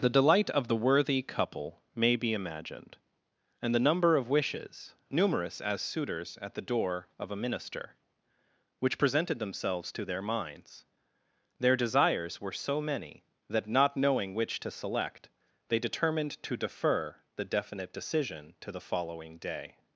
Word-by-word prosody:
The 125 +2 +6
delight 165 +10 +7
of 140 -5 +1
the 115 - +3
worthy 135 +3 +4
couple 130 - -4
may 115 +1 +5
be 115 -1 0
imagined, 80 -6 -7 0.6
and 120 0 +1
the 120 +3 +5
number 170 +1 +6
of 130 -3 0
wishes, 145 0 -1 0.2
numerous 160 - +1
as 105 -1 -1
suitors 115 - -4
at 100 0 -9
the - - -7
door 90 -7 -1
of - - -6
a 100 - -4
minister, 120 +4 -5 0.9
which 130 0 +1
presented 145 +3 +3
themselves 95 -5 -3
to - - -5
their 95 +1 -3
minds. 105 -9 -5 0.7
Their 125 +1 +6
desires 115 -8 +3
were 100 -2 -6
so 140 +9 -1
many 150 -2 -5 0.3
that, 110 -1 0
not 140 +5 +4
knowing 130 -9 +2
which 115 +1 -1
to - - -6
select, - - -4 0.4
they 115 - +3
determined 155 +2 -1
to - - -3
defer - - 0 0.2
the - - -3
definite 100 -3 -3
decision 85 - -3
to 105 - -8
the 90 -2 -8
following 85 -2 -5
day. - - -7
115 Hz, 155 wpm, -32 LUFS, 95-140 Hz, 0.9 s, delight